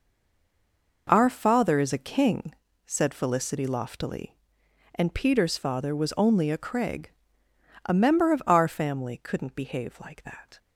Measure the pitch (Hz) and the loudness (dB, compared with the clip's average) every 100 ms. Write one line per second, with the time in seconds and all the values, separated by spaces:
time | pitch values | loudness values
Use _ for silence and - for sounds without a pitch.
0 | _ _ _ _ _ _ _ _ _ _ | _ _ _ _ _ _ _ _ _ _
1 | - 202 247 - 214 240 185 147 139 139 | 2 4 4 2 2 2 4 2 0 -4
2 | - - 277 - 156 _ _ _ - - | -4 2 2 0 -8 _ _ _ -10 -2
3 | 147 - 127 127 - 147 131 123 117 - | -2 0 -2 -2 -4 -4 -4 -4 -6 -8
4 | - - - _ _ _ _ _ _ - | -8 -8 -12 _ _ _ _ _ _ -2
5 | 170 - 262 262 165 - 143 127 143 147 | -2 0 2 2 0 -2 -4 -4 -4 -2
6 | 151 - 214 208 151 156 - 247 214 139 | -2 2 2 4 2 -2 -4 -4 -4 -6
7 | 156 _ _ _ _ _ _ - - 180 | -12 _ _ _ _ _ _ -14 -2 2
8 | 247 330 330 294 - 170 165 - 147 139 | 4 4 4 2 4 4 4 0 -4 -2
9 | 123 120 - 185 131 - 135 135 117 - | -6 -10 -6 -6 -6 -8 -6 -6 -8 -12
10 | - - - - - - _ | -18 -18 -18 -18 -20 -20 _